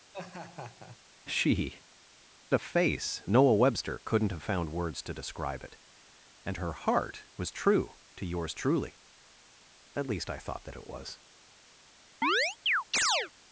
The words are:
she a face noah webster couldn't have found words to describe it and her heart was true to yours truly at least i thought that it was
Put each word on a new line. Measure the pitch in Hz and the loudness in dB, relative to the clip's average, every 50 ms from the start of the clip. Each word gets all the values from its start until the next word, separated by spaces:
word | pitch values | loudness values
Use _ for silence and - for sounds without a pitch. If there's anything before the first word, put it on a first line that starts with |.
| _ - - 196 175 - - 180 151 117 - - 127 113 - - - - 117 - - - - - - | _ -14 -12 -12 -12 -10 -12 -14 -14 -12 -12 -12 -12 -12 -14 -18 -18 -18 -18 -20 -20 -20 -20 -18 -10
she | - - - - 165 110 85 78 - - - - - - - - - - - - - - - - - 147 | -6 -4 0 2 2 2 2 0 -4 -6 -12 -20 -20 -20 -20 -20 -20 -20 -20 -20 -20 -20 -20 -2 0 0
a | |
face | - - - - 175 180 127 76 67 - - - - - | 0 0 0 2 2 2 4 0 0 -4 -6 -8 -8 -2
noah | - 101 123 139 135 113 | 4 6 8 8 8 8
webster | 101 120 135 117 - - - 65 - - | 8 6 6 4 2 -4 -6 -8 -6 -2
couldn't | - 117 107 110 101 | 0 2 2 2 2
have | 95 80 - | -2 -4 -2
found | - 101 90 85 76 | -2 0 0 0 0
words | 78 85 85 82 73 - | -2 -2 -2 -2 -4 -6
to | - - 76 | -8 -8 -8
describe | - 76 - - - 78 69 69 65 - | -8 -8 -10 -6 -4 -4 -4 -4 -6 -10
it | - - - - - - - - - - - - - - - - | -14 -16 -20 -20 -20 -20 -20 -20 -20 -20 -20 -20 -20 -20 -8 -6
and | 98 92 | -6 -4
her | 87 90 85 | -2 -2 -4
heart | 78 - - 220 240 - 57 - - - - - - | -4 -2 0 2 2 2 0 0 -10 -14 -18 -16 -6
was | - 92 - | -6 -6 -6
true | - - - 202 214 123 - - - - - - - | -6 2 4 4 4 4 2 0 -8 -20 -20 -20 -10
to | - - | -8 -6
yours | 87 87 87 82 78 - | -4 -2 -2 -2 -4 -6
truly | - - 131 165 151 - - - - - - - - - - - - - - - - - - - - - - - | -2 0 2 2 2 0 -4 -10 -18 -20 -20 -20 -20 -20 -20 -20 -20 -20 -20 -20 -20 -20 -20 -20 -20 -20 -8 -6
at | 131 139 131 | -6 -2 -2
least | 107 85 - - | -2 -2 -2 -4
i | 73 69 | -6 -6
thought | - - - - - | -6 -8 -8 -8 -10
that | - - | -10 -12
it | - - | -12 -10
was | - 60 64 67 - - - - - - - - - - - - - - - - - - - - - - - 906 - 762 - 571 679 855 - - - - - 988 - - - 1077 - 831 605 440 330 - - - - | -10 -10 -10 -10 -12 -14 -16 -20 -20 -20 -20 -20 -20 -20 -20 -20 -20 -20 -20 -20 -20 -20 -20 -20 -20 -4 0 2 2 4 2 2 0 -4 -2 0 2 2 2 0 0 -2 0 0 2 0 0 -2 -6 -10 -20 -20 -20